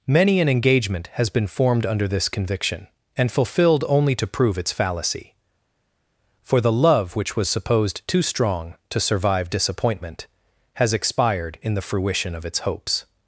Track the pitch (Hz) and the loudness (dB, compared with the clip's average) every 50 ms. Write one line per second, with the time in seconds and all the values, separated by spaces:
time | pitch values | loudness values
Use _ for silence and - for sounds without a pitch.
0 | _ - 135 160 190 196 196 185 170 147 131 123 113 131 131 131 110 95 95 87 | _ 4 4 4 4 4 4 4 2 2 2 4 4 4 4 4 2 0 -4 -6
1 | 85 - - - 120 104 - 120 110 98 - - 131 127 123 117 110 98 110 104 | -6 -8 -2 -2 -2 0 0 -2 -2 -2 0 0 2 2 2 2 0 0 0 0
2 | 104 98 98 95 - - - 104 95 90 98 92 - - - 87 95 _ _ _ | 0 0 0 -2 -2 -2 -2 -4 -2 -2 -4 -4 -4 -6 -6 -6 -10 _ _ _
3 | _ _ _ - 127 117 - 147 123 - - - 175 170 160 143 131 - 143 147 | _ _ _ -2 -2 0 2 0 0 0 2 2 4 4 4 2 2 2 2 2
4 | 147 143 131 - 113 98 - - 131 110 95 92 87 - - - 104 92 90 85 | 2 2 0 0 -4 -4 0 2 2 2 2 0 -4 -4 -2 -2 -2 -2 -2 -4
5 | 80 - - - - _ _ _ _ _ _ _ _ _ _ _ _ _ _ _ | -4 -6 -6 -6 -12 _ _ _ _ _ _ _ _ _ _ _ _ _ _ _
6 | _ _ _ _ _ _ _ _ _ - - 127 110 117 113 117 143 165 156 117 | _ _ _ _ _ _ _ _ _ 0 2 2 4 2 2 4 4 4 4 4
7 | 95 87 - 110 98 - - 117 98 - - 107 - - 120 110 107 98 - - | 0 -2 -4 -4 -4 -2 -2 -2 -2 -2 -2 -4 0 0 2 2 2 0 -4 -6
8 | _ - - 185 165 - - 131 123 104 92 85 82 85 - _ _ _ - 110 | _ -2 0 0 0 0 -2 -2 0 0 -2 -4 -6 -10 -14 _ _ _ -6 -4
9 | - - 110 95 95 101 95 92 92 87 104 98 - - 92 - - 120 107 - | 0 0 0 2 2 2 2 0 -2 -2 -2 -2 -2 -4 -4 -2 -2 -2 -2 -2
10 | 87 82 80 - - _ _ _ _ _ _ _ _ _ _ - 123 110 110 104 | -8 -12 -12 -14 -18 _ _ _ _ _ _ _ _ _ _ -2 0 0 0 -2
11 | - - - - 123 117 104 90 82 82 82 - - 113 107 98 - - - 98 | -2 -2 0 0 2 2 0 -2 -4 -6 -10 -6 -4 -2 -2 -2 -2 -2 -2 0
12 | 92 98 95 - - 92 85 82 82 85 - - - 98 85 - _ - - - | 0 0 -2 -2 -4 -4 -6 -6 -8 -6 -6 -4 -4 -4 -4 -4 _ -6 -6 -6
13 | - _ _ _ _ | -6 _ _ _ _